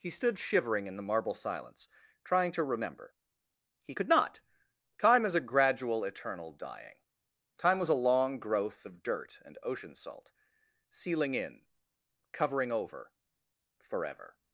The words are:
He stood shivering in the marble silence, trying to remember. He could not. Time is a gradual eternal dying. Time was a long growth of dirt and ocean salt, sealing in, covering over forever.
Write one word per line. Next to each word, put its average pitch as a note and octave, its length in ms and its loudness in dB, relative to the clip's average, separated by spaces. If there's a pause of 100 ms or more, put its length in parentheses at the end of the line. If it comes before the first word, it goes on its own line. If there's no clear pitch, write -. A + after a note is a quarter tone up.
He F3+ 80 -8
stood A3+ 300 -2
shivering A2+ 480 0
in F#2+ 80 -8
the G2+ 80 -6
marble G2+ 320 0
silence, D2 520 -8 (360)
trying F3+ 300 2
to E3+ 100 -2
remember. A2 500 -4 (720)
He C#3 100 -12
could D#3+ 160 -4
not. C#4+ 320 2 (580)
Time A#3 280 6
is F3+ 100 0
a E3 60 4
gradual B2 640 2
eternal F#2 480 -8
dying. A1+ 480 -12 (560)
Time F#3 220 2
was E3 100 -2
a D#3 60 6
long B2+ 440 4
growth G#2+ 460 0
of F2+ 200 -16
dirt G2 400 -4
and D2+ 200 -18
ocean G2+ 320 -6
salt, - 380 -14 (580)
sealing D#3 420 -2
in, D#2+ 320 -4 (680)
covering C3+ 400 0
over G2 420 -4 (680)
forever. D2 580 -6 (160)